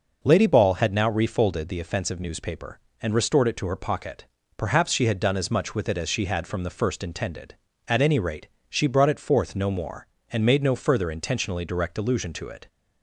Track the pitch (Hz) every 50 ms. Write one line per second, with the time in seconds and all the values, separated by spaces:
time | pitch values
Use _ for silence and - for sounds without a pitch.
0 | _ _ _ _ _ 120 156 196 220 185 - 123 104 95 92 - 117 107 95 104
1 | 107 117 104 110 113 110 - - 113 101 85 82 76 82 92 85 82 - - 101
2 | 92 - 92 87 90 85 82 - - - 82 - - - - _ _ _ _ _
3 | - 113 104 117 - - - 147 123 117 113 - 107 87 92 - - - 98 -
4 | - 85 - - - _ _ _ _ _ _ - 113 95 127 156 170 - - -
5 | 131 113 101 92 110 98 95 95 87 - 117 101 - - - 110 95 - 95 87
6 | 80 - - - 101 87 101 87 87 - - 95 90 87 - - 120 95 - -
7 | 101 87 80 - 113 95 78 71 - - - _ _ _ _ _ _ - 117 117
8 | 139 156 156 123 90 82 78 80 - _ _ _ _ _ - - 147 139 123 135
9 | 139 151 139 - - - 151 117 87 - - 98 98 98 98 90 80 65 - -
10 | - _ _ _ _ _ - 113 107 120 135 147 139 135 127 - - - 135 107
11 | 90 82 78 82 - - 131 113 - - 90 87 87 78 90 87 85 82 _ -
12 | 101 117 127 104 - 85 80 - - 60 57 - - - _ _ _ _ _ _